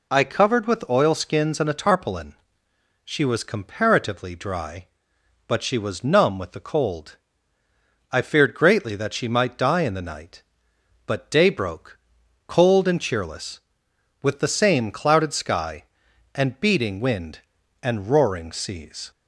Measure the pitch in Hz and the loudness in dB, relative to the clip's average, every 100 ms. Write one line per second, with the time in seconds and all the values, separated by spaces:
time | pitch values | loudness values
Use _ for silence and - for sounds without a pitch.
0 | _ 135 139 - 208 240 220 226 - 127 | _ 0 0 2 4 4 0 -4 0 2
1 | 151 156 - 151 156 151 151 147 202 185 | 2 0 -2 0 0 -2 -2 0 0 0
2 | - 90 73 - _ _ _ _ _ _ | 0 -8 -10 -18 _ _ _ _ _ _
3 | - - 139 113 - 107 95 - 226 196 | -14 -4 -2 -2 -4 -10 -10 -2 2 2
4 | - 98 92 87 101 90 78 85 - _ | 2 -8 -10 -10 -6 -6 -6 -12 -18 _
5 | _ _ _ _ - 117 - 123 101 95 | _ _ _ _ -4 -4 -2 -4 -4 -6
6 | 127 202 143 95 90 101 - 156 117 82 | 2 4 2 0 -10 -12 -4 -2 -2 -4
7 | - - _ _ _ _ _ _ _ _ | -12 -20 _ _ _ _ _ _ _ _
8 | _ 127 - 156 139 - 160 214 117 101 | _ -2 2 4 4 4 4 4 -2 -6
9 | 107 - 120 120 123 - 127 175 143 95 | -6 -6 -2 0 0 0 0 2 -2 -4
10 | 85 78 82 - _ _ _ _ _ _ | -8 -12 -16 -20 _ _ _ _ _ _
11 | - 110 _ 147 185 - 92 82 - - | -6 -6 _ 4 4 2 -6 -6 -16 -20
12 | _ _ _ _ - - 180 190 185 175 | _ _ _ _ -2 4 6 6 2 -2
13 | - 113 85 73 - - _ _ _ _ | -2 -4 -4 -10 -14 -16 _ _ _ _
14 | _ _ 139 - 151 - 208 147 110 - | _ _ -4 -2 -4 2 2 2 0 -2
15 | 147 156 156 - - 95 80 78 _ _ | 2 2 2 -4 -2 -4 -4 -10 _ _
16 | _ _ _ - 135 - 214 180 110 95 | _ _ _ -2 -2 0 0 2 0 -2
17 | 131 101 80 76 _ _ _ _ 127 110 | -2 -2 -6 -14 _ _ _ _ -4 -4
18 | 95 147 120 90 82 - - 90 - - | 2 2 2 -2 -8 -10 -8 -10 -12 -16
19 | - _ | -16 _